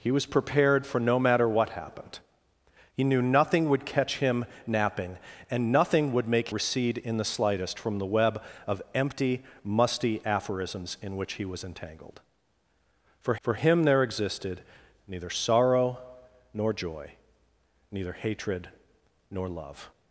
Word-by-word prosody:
He 115 - -2
was 140 +2 +2
prepared 140 0 +3
for 135 -3 -1
no 120 +1 +3
matter 120 -2 +5
what 110 0 +2
happened. - - -12 0.7
He 130 - -2
knew 135 -1 +3
nothing 150 +6 +4
would 140 0 +2
catch 140 -1 0
him 125 -3 +1 0.2
napping 105 -5 -2 0.3
and 120 -1 0
nothing 150 0 +4
would 125 -2 +1
make 115 0 +1
recede 120 +3 0
in 115 -2 -5
the 110 - -1
slightest 100 -4 -1
from 110 -3 -4
the 95 - -4
web 110 +1 +2 0.2
of 100 -1 -3
empty, 130 -1 -1 0.2
musty 120 +2 +1
aphorisms 95 -3 -4
in 100 -2 -9
which 95 0 -5
he 105 - -6
was 90 -1 -8
entangled. 80 -3 -15 1.0
For - - 0
for - - -1
him 165 +1 +4
there 135 -2 +6
existed 100 -5 -4 0.5
neither 90 -2 -10
sorrow 125 +2 +3 0.6
nor 110 0 -1
joy, 85 -5 -8 0.8
neither 95 -3 -7
hatred, 95 -4 -5 0.6
nor 95 -1 -6
love. 80 -5 -12
115 Hz, 145 wpm, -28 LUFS, 100-130 Hz, 1.0 s, there